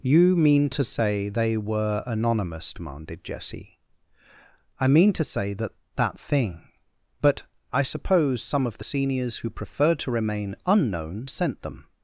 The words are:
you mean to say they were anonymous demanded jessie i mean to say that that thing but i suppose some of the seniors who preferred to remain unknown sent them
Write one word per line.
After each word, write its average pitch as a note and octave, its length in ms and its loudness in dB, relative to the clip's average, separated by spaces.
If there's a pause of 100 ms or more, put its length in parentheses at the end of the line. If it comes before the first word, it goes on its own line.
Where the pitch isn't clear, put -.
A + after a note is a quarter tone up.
you F3 340 6
mean D3 360 4
to - 120 -2
say G#2 460 0
they A2+ 280 0
were G#2+ 500 -2
anonymous A2 680 -2
demanded D#2 500 -10
jessie - 580 -6 (1000)
i C3 80 2
mean F3 240 6
to D#3+ 140 -2
say G2+ 300 -4
that G#2 180 -6 (240)
that A#2 200 -2
thing G#2+ 520 -2 (500)
but C#3+ 240 2 (300)
i C3+ 80 0
suppose C#3+ 600 0
some C3+ 240 -2
of A#2 120 -6
the - 80 -4
seniors C3 560 -2
who A2+ 140 -6
preferred D3+ 500 0
to C3 100 -4
remain G#2+ 460 -2 (100)
unknown A2 640 0
sent - 340 -2
them C#2+ 240 -10 (160)